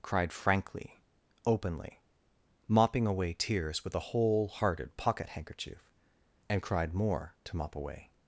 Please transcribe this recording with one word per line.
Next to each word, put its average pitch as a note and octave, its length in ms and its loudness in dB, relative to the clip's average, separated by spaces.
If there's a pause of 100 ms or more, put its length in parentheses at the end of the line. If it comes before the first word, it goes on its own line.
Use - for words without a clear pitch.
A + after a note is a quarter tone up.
Cried F2 320 0
frankly, - 680 -2 (420)
openly, G2 560 -2 (680)
mopping A2+ 380 6
away F#2 280 0
tears E2 500 -2
with - 100 -6
a - 180 -4
whole A2 360 2
hearted E2+ 500 -2
pocket - 340 -2
handkerchief, - 600 -12 (580)
and G2+ 140 0
cried E2+ 300 0
more F#2 420 0 (100)
to - 120 -6
mop D2+ 180 -4
away. C#2+ 380 -8 (140)